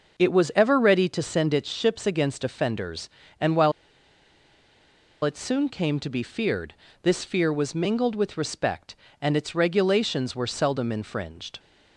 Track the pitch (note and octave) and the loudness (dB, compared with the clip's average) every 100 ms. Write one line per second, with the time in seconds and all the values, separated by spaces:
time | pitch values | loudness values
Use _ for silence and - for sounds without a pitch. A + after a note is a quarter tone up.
0 | _ - F3 F3+ E3 F#3 A3 C#4 G#3+ F#3 | _ 0 4 4 4 4 4 6 6 4
1 | F3+ - - E3+ D#3 C#3+ - - A3+ A3 | 2 -2 -2 0 2 2 -2 0 0 0
2 | G#3 D#3+ C#3 - C3 - C3 G#2+ F2+ E2 | -2 0 0 -2 -8 -2 -2 -2 -6 -10
3 | - - - _ D#3 D#3+ D#3 - _ _ | -14 -20 -20 _ 0 4 2 0 _ _
4 | _ _ _ _ _ _ _ _ _ _ | _ _ _ _ _ _ _ _ _ _
5 | _ _ D3 - - C4 C#4+ - E3 D3 | _ _ -4 -4 -4 -2 -2 -2 -2 -2
6 | C#3+ B2 A#2 - G#3+ G2+ D#2+ - - _ | -2 -6 -6 -4 -2 -2 -6 -16 -20 _
7 | E3+ F3+ - F#3 E3 D3 C#3+ E3 F3+ A#3 | 0 0 -2 0 0 0 -2 -2 -2 0
8 | B3 G#3+ G3+ - D3+ - B2+ F2 - - | 0 0 -4 -4 -6 -2 -4 -4 -12 -20
9 | - _ D3 D3 - E3 F3 F#3 F#3+ G#3 | -20 _ 0 0 -2 0 2 2 2 2
10 | A3+ D3 B2+ B2 A#2+ - C#3+ C3+ A#2 A2 | 0 -4 -4 -4 -6 0 0 0 -2 -4
11 | G#2 A2 E2+ E2 - - _ _ _ | -4 -6 -8 -10 -16 -18 _ _ _